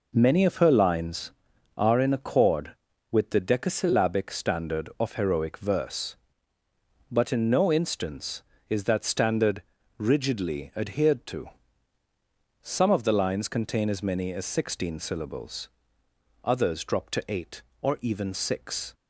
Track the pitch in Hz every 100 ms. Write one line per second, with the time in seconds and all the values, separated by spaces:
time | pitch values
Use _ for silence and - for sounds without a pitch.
0 | _ 117 123 165 190 - 170 123 95 85
1 | 82 82 - _ _ _ _ - 107 120
2 | 135 135 - 135 107 78 73 - _ _
3 | _ 113 - 104 92 123 190 - 180 123
4 | 90 95 - - - 85 80 80 78 -
5 | 110 - 101 85 80 - 98 92 64 -
6 | - - _ _ _ _ _ _ _ _
7 | _ 120 123 123 113 127 185 156 170 -
8 | 82 71 - - _ _ _ 107 98 110
9 | - - 113 110 107 98 _ _ _ _
10 | 107 147 135 113 87 73 71 - 107 -
11 | 151 135 - 80 - _ _ _ _ _
12 | _ _ _ _ _ _ - - 190 175
13 | 113 104 92 98 110 120 110 113 107 98
14 | 101 92 92 90 - - - - 87 80
15 | - 85 73 67 60 - - _ _ _
16 | _ _ _ _ - 127 101 80 - 101
17 | - - - 101 82 - _ _ 135 143
18 | 120 101 98 95 - - - - - _